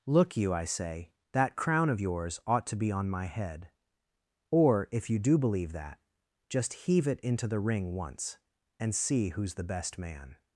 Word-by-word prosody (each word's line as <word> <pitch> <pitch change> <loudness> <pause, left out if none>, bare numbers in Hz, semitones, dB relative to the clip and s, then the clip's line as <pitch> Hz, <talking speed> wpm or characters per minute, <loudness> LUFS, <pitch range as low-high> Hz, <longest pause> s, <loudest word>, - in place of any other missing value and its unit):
Look 165 +6 +5
you, 100 -5 +1
I 85 -1 -2
say, 85 0 -5 0.2
that 130 -1 +3
crown 160 0 +3
of 115 -7 0
yours 85 -3 -3
ought 120 +1 +2
to 110 - -4
be 110 0 0
on 95 0 -2
my 95 -1 -3
head; 90 -4 -8 0.8
or, 130 -11 +6
if 115 -1 -4
you 110 - +2
do 140 +10 +5
believe 95 - 0
that, 75 -4 -10 0.5
just 125 -3 -1
heave 180 -4 +2
it 135 - 0
into 120 -1 -1
the 110 -1 -1
ring 100 -4 -1
once, 85 -8 -6 0.4
and 110 -2 -2
see 115 -5 +2
who's 100 -2 -5
the 95 - -6
best 90 0 -5
man." 70 -7 -11
100 Hz, 190 wpm, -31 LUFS, 90-120 Hz, 0.8 s, or